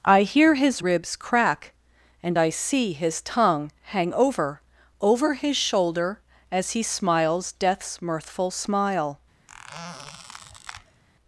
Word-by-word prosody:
I 195 0 +8
hear 305 +10 +6
his 275 -8 +2
ribs 175 -1 -1
crack, 230 -12 0 0.5
and 175 0 -1
I 165 -1 +4
see 235 - -1
his 160 0 -3
tongue 170 -11 +1
hang 175 -4 -3
over 170 - 0 0.4
over 245 +9 +3
his 285 +1 -2
shoulder 180 -4 0 0.3
as 185 0 -1
he 230 - -2
smiles 170 -3 0
death's 190 0 -2
mirthful 175 +3 -5
smile. 195 -8 -2
185 Hz, 110 wpm, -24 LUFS, 170-230 Hz, 0.5 s, I